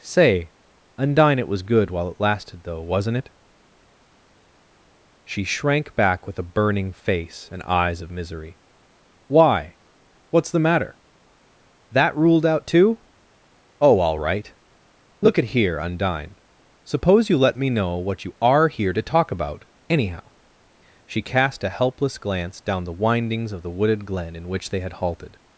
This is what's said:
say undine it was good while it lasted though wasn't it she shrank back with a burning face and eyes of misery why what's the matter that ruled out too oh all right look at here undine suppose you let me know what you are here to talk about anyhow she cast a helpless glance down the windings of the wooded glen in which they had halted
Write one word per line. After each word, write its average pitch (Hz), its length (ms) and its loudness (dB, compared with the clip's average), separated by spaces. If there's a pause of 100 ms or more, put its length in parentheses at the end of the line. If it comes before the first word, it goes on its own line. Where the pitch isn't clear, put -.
say 104 460 2 (480)
undine 143 400 4
it 120 100 -2
was 98 140 -2
good 101 300 2
while 87 160 -4
it 87 120 -10
lasted 104 440 -2
though 82 180 -10
wasn't 98 360 -2
it 127 160 -6 (1900)
she - 180 -6
shrank 143 500 -2
back 95 320 2
with 98 140 -10
a 87 100 -8
burning 101 440 0
face - 580 -6
and 92 120 -12
eyes 87 380 0
of 85 120 -12
misery 82 480 -12 (680)
why 127 500 2 (520)
what's 160 220 0
the 170 80 0
matter 160 400 0 (920)
that 135 240 2
ruled 160 300 4
out 160 220 0
too 202 320 4 (840)
oh 127 200 6
all 80 180 0
right 87 360 -4 (680)
look - 160 4
at 127 180 -2
here 90 240 2
undine 87 600 -4 (420)
suppose 196 480 2
you 165 80 4
let 131 180 2
me 135 140 -2
know 95 280 -2
what 92 260 -6
you 90 180 -10
are 139 240 4
here 98 280 -2
to 110 80 -2
talk 160 280 0
about 80 340 -6 (240)
anyhow 104 440 -4 (760)
she 110 160 -4
cast 131 400 -2
a 98 80 -4
helpless 127 480 -4
glance 90 420 -6
down 98 220 -4
the 87 180 -10
windings 113 520 -2
of 90 100 -10
the 85 80 -8
wooded 104 360 0
glen 87 280 -6
in 85 140 -12
which 95 220 -6
they 98 100 -4
had 90 140 -8
halted - 440 -8 (200)